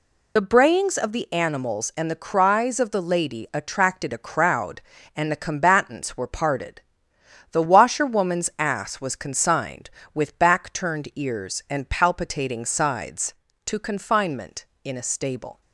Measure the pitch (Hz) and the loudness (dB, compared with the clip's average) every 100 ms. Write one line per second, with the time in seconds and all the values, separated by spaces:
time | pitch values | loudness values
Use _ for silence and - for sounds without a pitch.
0 | _ _ _ 220 196 233 294 359 392 - | _ _ _ -2 4 6 6 4 0 -2
1 | 220 233 - 170 165 143 127 104 117 - | -4 -6 -4 -2 0 -2 -4 -4 -6 -6
2 | 160 160 - 196 185 208 247 254 226 208 | -6 -6 -2 4 4 4 0 -2 -2 -2
3 | 175 175 151 117 107 147 - - 185 - | 0 0 0 -6 -8 -8 -6 0 0 0
4 | 147 117 - - 170 131 90 - _ - | -8 -8 -6 2 2 2 -2 -10 _ -20
5 | - - 156 147 - 151 170 190 - 110 | -14 -6 -4 -4 -4 2 4 4 2 -12
6 | - - 123 - 156 127 - - _ _ | -12 -8 -8 -2 -2 -2 -6 -16 _ _
7 | _ _ _ - _ 165 165 190 240 - | _ _ _ -20 _ -2 6 8 8 2
8 | 285 214 185 175 170 - 151 117 98 - | 0 0 0 -2 -4 -2 -2 -2 -6 -8
9 | 135 - 143 127 - 156 92 67 - - | -8 -8 -6 -2 0 0 -2 -12 -20 -20
10 | - 151 147 _ 170 175 - - 180 156 | -10 -4 -4 _ 4 4 0 -6 -4 -6
11 | 139 - 135 110 92 - - 143 131 - | -8 -6 -4 -4 -6 -10 -6 -6 -4 2
12 | 175 175 165 - 135 117 120 - 151 117 | 2 2 -6 -4 -4 -4 -4 0 0 -2
13 | 71 73 - _ _ _ - 208 - 202 | -8 -8 -8 _ _ _ -8 -6 -6 -8
14 | - 214 190 131 90 - - _ 135 127 | 0 0 0 -6 -10 -16 -18 _ -10 -8
15 | - - 139 127 - - _ | -6 -4 -4 -4 -10 -16 _